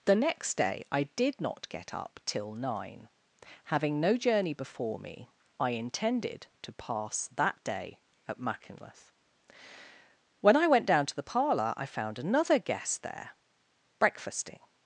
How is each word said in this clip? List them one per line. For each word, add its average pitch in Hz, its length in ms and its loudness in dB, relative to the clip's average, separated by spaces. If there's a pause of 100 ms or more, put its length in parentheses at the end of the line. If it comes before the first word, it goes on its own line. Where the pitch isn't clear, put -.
The 196 100 8
next - 400 0
day 101 360 0
I 143 120 2 (120)
did 269 240 0
not - 300 -6
get - 240 -12
up - 320 -10
till 107 280 -6
nine, 110 540 -6 (580)
having 147 340 0
no 185 180 4
journey 208 360 2
before 113 440 -6
me, 101 300 -14 (320)
I 127 120 2
intended 123 760 -4 (160)
to - 80 -14
pass - 640 -6
that - 280 0
day 92 360 -6 (280)
at 113 120 -6
Machynlleth. - 680 -8 (1300)
When 208 160 8
I 330 100 6
went 269 200 6
down 151 180 6
to - 100 -10
the 147 60 -4
parlour 208 560 0
I 139 80 -6
found 110 320 -6
another 262 400 2
guest - 460 -4
there, - 280 -10 (680)
breakfasting. - 600 0 (260)